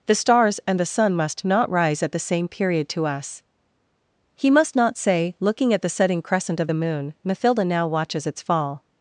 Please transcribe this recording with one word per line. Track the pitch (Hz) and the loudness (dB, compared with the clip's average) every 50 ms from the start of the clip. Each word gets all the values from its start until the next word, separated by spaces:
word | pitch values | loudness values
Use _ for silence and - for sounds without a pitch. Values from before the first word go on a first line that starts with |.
| _ | _
The | - 214 | 0 0
stars | - - - 240 240 233 208 208 - _ | 2 4 4 4 6 4 2 0 -2 _
and | - 190 180 | -2 0 0
the | 180 | -2
sun | - - - 220 202 185 | -2 0 0 0 2 2
must | 170 156 156 - - - | 0 -2 -2 -4 -4 -2
not | 185 190 208 - - | 0 2 2 0 0
rise | 180 175 170 156 151 - 170 | 0 0 2 0 0 -2 -4
at | 147 | -4
the | - 165 | -4 -6
same | - - 180 170 175 175 | -4 -2 -2 -2 -2 -4
period | - - 196 185 175 160 147 - | -4 -2 -2 0 0 0 -2 -4
to | - 165 160 | -4 -4 -4
us: | 151 143 139 143 - - - _ _ _ _ _ _ _ _ _ _ _ _ _ _ _ _ _ _ _ | -4 -4 -6 -8 -12 -16 -18 _ _ _ _ _ _ _ _ _ _ _ _ _ _ _ _ _ _ _
he | _ - 269 | _ 2 4
must | 277 294 320 - - | 4 4 4 2 2
not | 262 240 226 240 | 0 0 0 0
say, | - - 208 185 170 170 175 180 _ | 0 0 0 2 2 0 -2 -4 _
looking | 185 202 220 - 277 240 220 | -2 -2 0 0 0 0 2
at | 185 | 0
the | - 175 | 0 -4
setting | - - 196 185 185 170 | 0 2 2 2 2 -2
crescent | - - 185 185 - - 170 160 | -2 -2 -2 -2 -2 -4 -2 -2
of | 165 | -2
the | 156 160 | -2 0
moon, | 160 165 165 160 147 139 147 151 _ _ | -2 -2 -2 -2 -4 -6 -8 -12 _ _
"Mathilda | 185 190 - - 240 247 226 190 | -6 -4 0 2 2 2 2 0
now | 180 175 170 170 | 0 0 0 0
watches | 160 156 156 160 - - 156 - | 0 0 -2 -2 -2 -6 -4 -4
its | 156 139 - | -4 -8 -6
fall." | - - 175 160 147 139 143 143 _ _ _ _ | -4 -2 0 0 0 -4 -6 -10 _ _ _ _